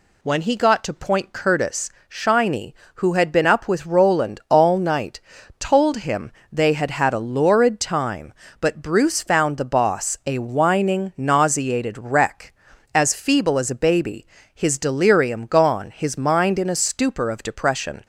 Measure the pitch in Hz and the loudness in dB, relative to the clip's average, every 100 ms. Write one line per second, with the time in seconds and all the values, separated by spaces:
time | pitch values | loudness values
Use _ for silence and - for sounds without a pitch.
0 | _ _ - 147 170 240 226 220 - 160 | _ _ -4 -2 -2 0 2 2 -2 -10
1 | - 196 - - 196 170 104 - - _ | -2 -2 -2 -4 0 0 0 -4 -10 _
2 | _ - - 233 220 123 - _ - - | _ -6 0 2 2 -2 -8 _ -20 -4
3 | 185 180 170 165 160 214 - 175 165 175 | 0 2 2 2 4 2 0 -4 0 2
4 | 190 175 110 104 _ 156 165 185 175 151 | 4 2 -2 -8 _ 4 4 2 0 -2
5 | 101 - _ - - - - 277 302 254 | -6 -14 _ -20 -20 -16 2 4 4 -2
6 | 156 101 - _ _ 151 156 151 143 143 | -6 -6 -8 _ _ 0 0 0 -4 0
7 | 135 117 117 127 160 214 240 220 - 165 | -2 -2 -4 0 2 4 2 0 -6 -4
8 | 127 92 76 _ - _ 156 151 151 180 | -4 -8 -14 _ -20 _ -4 -4 -2 2
9 | 302 - - 165 151 143 127 127 117 92 | 2 -2 0 2 2 -2 0 2 2 -2
10 | - - - 131 120 131 165 190 196 190 | -8 -8 -6 -6 -4 0 2 2 0 -2
11 | 190 156 135 143 156 151 131 120 117 107 | -6 -6 0 2 2 0 -2 -4 -4 -10
12 | 120 143 135 _ - _ _ - _ 151 | -2 0 0 _ -20 _ _ -20 _ 0
13 | 147 - - 277 175 135 127 123 160 175 | 0 -2 0 2 2 0 -2 0 2 2
14 | 131 101 _ - _ _ 165 135 147 135 | -2 -10 _ -20 _ _ -2 -2 -4 0
15 | 196 196 127 113 113 160 156 107 87 - | 4 4 2 -4 0 2 4 0 -8 -6
16 | 151 131 135 165 185 190 185 175 - - | -6 -2 0 2 0 0 -2 -2 -4 -2
17 | 262 - 117 110 - - 143 135 - 71 | -4 -2 -6 -4 -10 -2 -2 -2 -8 -12